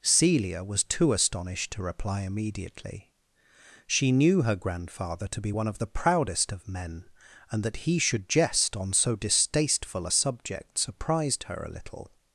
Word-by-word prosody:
Celia 145 - +4
was 100 0 +1
too - - +2
astonished 90 +1 0
to 100 - -9
reply 100 +2 -6
immediately. 105 +2 -9 0.7
She 135 -2 +2
knew 160 +8 +5
her 110 -2 +1
grandfather 90 0 -8
to 115 - -8
be 105 -1 -4
one 110 +1 -3
of 105 -1 -6
the 115 - -4
proudest 170 - +1
of 95 -1 -13
men, 90 -2 -11 0.4
and 110 -2 -3
that 115 -1 -5
he 165 +1 -1
should 115 - 0
jest 160 -5 +3
on 95 0 -7
so 120 +3 +4
distasteful 130 +8 +2
a - - -7
subject 135 -4 -1
surprised 155 - -1
her - - -9
a - - -12
little. - - -16
105 Hz, 160 wpm, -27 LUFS, 95-135 Hz, 0.7 s, knew